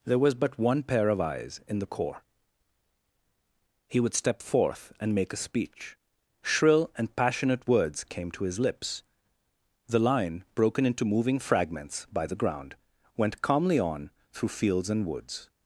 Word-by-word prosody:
There 125 Hz, +1 st, +2 dB
was 145 Hz, +1 st, +6 dB
but 140 Hz, +3 st, -1 dB
one 120 Hz, +5 st, +3 dB
pair 120 Hz, -6 st, +2 dB
of 105 Hz, -3 st, +2 dB
eyes 75 Hz, -7 st, -5 dB
in 105 Hz, -, -3 dB
the 100 Hz, -, -3 dB
corps. -, -, -6 dB, 1.6 s
He 125 Hz, -, +1 dB
would 120 Hz, -3 st, +1 dB
step -, -, +1 dB
forth -, -, 0 dB
and 105 Hz, 0 st, -1 dB
make 95 Hz, -2 st, 0 dB
a -, -, -7 dB
speech. -, -, -5 dB, 0.5 s
Shrill 155 Hz, +1 st, +5 dB
and 115 Hz, -1 st, -4 dB
passionate 125 Hz, 0 st, +1 dB
words 80 Hz, -, +3 dB
came 85 Hz, -1 st, -8 dB
to 95 Hz, -, -5 dB
his 90 Hz, -1 st, -3 dB
lips. -, -, -2 dB, 0.8 s
The 115 Hz, -1 st, +3 dB
line, 110 Hz, -8 st, +1 dB
broken 110 Hz, +4 st, +3 dB
into 120 Hz, 0 st, 0 dB
moving 115 Hz, +5 st, +2 dB
fragments 80 Hz, -, -1 dB
by -, -, -2 dB
the -, -, -6 dB
ground, 70 Hz, -2 st, -3 dB, 0.4 s
went 105 Hz, -2 st, -1 dB
calmly 150 Hz, +4 st, +3 dB
on 75 Hz, -, -2 dB, 0.2 s
through -, -, -3 dB
fields 95 Hz, -2 st, 0 dB
and 105 Hz, -1 st, 0 dB
woods. 80 Hz, -, -8 dB
110 Hz, 160 wpm, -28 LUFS, 90-125 Hz, 1.6 s, was